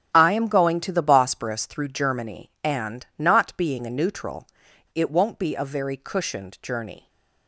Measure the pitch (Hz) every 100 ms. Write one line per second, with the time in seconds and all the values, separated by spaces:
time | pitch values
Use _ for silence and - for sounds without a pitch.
0 | _ 165 160 214 226 202 175 170 180 175
1 | 151 139 127 - 113 107 - - 143 131
2 | 139 127 113 85 - _ 151 139 110 120
3 | - - 156 220 - - 170 127 120 123
4 | 180 - 92 71 - _ _ _ _ 160
5 | 160 160 220 - 165 127 135 143 139 135
6 | - 190 - 101 95 - - 120 110 -
7 | _ _ _ _